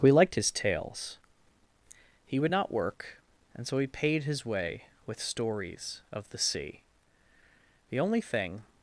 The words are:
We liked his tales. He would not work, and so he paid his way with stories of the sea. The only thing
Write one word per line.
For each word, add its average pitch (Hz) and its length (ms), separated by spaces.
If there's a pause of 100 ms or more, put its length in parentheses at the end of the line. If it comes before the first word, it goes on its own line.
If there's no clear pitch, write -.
We 139 100
liked 165 220
his - 160
tales. - 680 (1080)
He 131 140
would 156 120
not 196 220
work, 98 320 (500)
and 117 140
so 131 100
he 139 80
paid 151 380
his 143 220
way 101 380 (220)
with - 140
stories 107 800 (120)
of 104 180
the - 80
sea. - 420 (1080)
The 123 100
only 214 220
thing 98 400 (220)